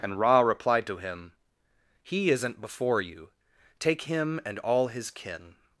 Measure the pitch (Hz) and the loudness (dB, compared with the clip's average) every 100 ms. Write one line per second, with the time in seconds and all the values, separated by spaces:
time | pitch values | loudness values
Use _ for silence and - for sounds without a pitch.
0 | 101 98 113 127 120 104 123 117 104 92 | -6 0 4 6 6 2 2 2 0 -8
1 | 92 87 85 _ _ _ _ _ _ _ | -8 -10 -14 _ _ _ _ _ _ _
2 | - 185 190 131 123 113 110 - 123 110 | -6 0 2 2 0 -6 -14 -2 2 2
3 | 90 82 80 _ _ _ _ _ 160 160 | 0 -10 -18 _ _ _ _ _ 0 0
4 | - 160 156 160 - 101 113 123 127 120 | -2 -2 -2 -4 -8 -6 2 2 2 -4
5 | 110 - 98 85 87 - _ _ | -10 -12 -12 -12 -14 -20 _ _